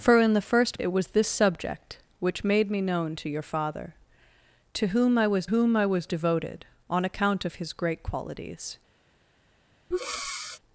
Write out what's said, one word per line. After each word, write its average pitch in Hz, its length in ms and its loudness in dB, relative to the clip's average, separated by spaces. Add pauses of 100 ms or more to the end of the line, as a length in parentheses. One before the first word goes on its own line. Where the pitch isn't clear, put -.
For 240 180 6
in 226 140 4
the 208 160 0
first 240 320 2
it 180 140 -2
was 185 160 0
this 214 220 2
subject - 720 0 (200)
which 180 240 -2
made 202 260 2
me 202 120 -2
known 170 340 -2
to 156 140 -8
your 151 120 -4
father, 156 540 -6 (800)
to 214 140 0
whom 240 300 4
I 220 100 4
was 196 180 0
whom 233 320 2
I 208 100 2
was 185 200 0
devoted 165 640 -2 (220)
on 180 160 0
account 202 400 0
of 175 100 -6
his 165 180 -10
great 165 280 -4
qualities. - 760 -10 (2000)